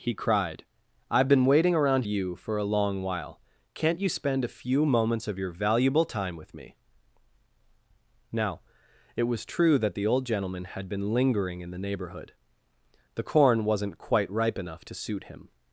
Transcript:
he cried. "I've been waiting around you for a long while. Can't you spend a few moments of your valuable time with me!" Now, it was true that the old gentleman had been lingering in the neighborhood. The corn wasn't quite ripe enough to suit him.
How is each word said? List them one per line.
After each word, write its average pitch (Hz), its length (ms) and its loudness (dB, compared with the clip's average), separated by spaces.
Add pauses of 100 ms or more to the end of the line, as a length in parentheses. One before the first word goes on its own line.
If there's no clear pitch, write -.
he 120 140 -4
cried. 98 500 -2 (460)
"I've 135 160 2
been 131 180 4
waiting 160 300 4
around 135 300 2
you 98 340 -2
for 107 220 -4
a 104 100 -2
long 101 340 0
while. 90 380 -6 (340)
Can't 165 280 -2
you 196 80 0
spend 135 340 -2
a - 180 -8
few 135 240 0
moments 117 400 2
of 95 120 -4
your 95 140 -4
valuable 120 520 2
time 95 320 -4
with 80 180 -14
me!" 71 220 -16 (1500)
Now, 107 300 -2 (560)
it 120 80 0
was 120 220 -2
true 165 320 4
that 104 160 0
the 101 120 -2
old 127 200 2
gentleman 95 400 -4
had 95 240 -10
been 101 240 -2
lingering 104 480 0
in 87 100 -10
the 90 60 -8
neighborhood. 92 560 -6 (800)
The 113 80 -4
corn 123 400 6
wasn't 101 340 0
quite 104 320 0
ripe 110 280 0
enough 87 260 -8
to - 100 -14
suit - 380 -8
him. - 160 -16 (240)